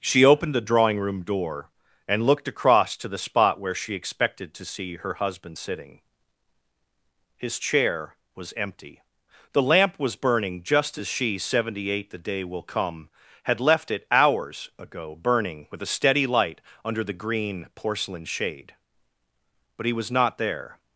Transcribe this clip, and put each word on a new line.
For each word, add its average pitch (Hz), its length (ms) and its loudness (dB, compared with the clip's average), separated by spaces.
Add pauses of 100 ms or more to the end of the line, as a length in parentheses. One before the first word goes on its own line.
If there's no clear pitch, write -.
She 131 220 6
opened 147 300 6
the 120 60 2
drawing 110 380 4
room 98 220 -2
door, 85 480 -4 (380)
and 107 180 0
looked 143 220 4
across 120 500 4
to - 100 -10
the 98 120 -6
spot 101 400 2
where 95 160 -2
she - 180 -6
expected 95 600 -6
to 92 100 -14
see 90 300 -10
her 90 180 -8
husband 90 460 -6
sitting. 78 420 -10 (1400)
His - 220 -6
chair 92 580 -2 (220)
was 90 200 -12
empty. 92 460 -10 (520)
The 139 80 4
lamp 180 360 2
was 127 160 -2
burning 104 480 0
just 147 360 0
as 104 100 -8
she 110 300 -4
seventy 110 420 -2
eight 101 300 -4
THE 90 80 -12
DAY 95 260 -6
WILL 87 200 -8
COME. 85 440 -4 (360)
had 120 140 0
left 151 320 2
it 104 200 -4
hours 120 580 2 (100)
ago, 80 380 -12
burning 87 540 -2
with 90 100 -12
a 98 120 -6
steady 139 340 2
light 117 340 0 (240)
under 110 180 -2
the 98 120 -6
green 104 600 -6
porcelain 95 520 -6
shade, 80 480 -8 (1040)
but 113 80 -4
he 120 80 0
was 113 160 -4
not 123 260 2
there. 85 420 -4 (160)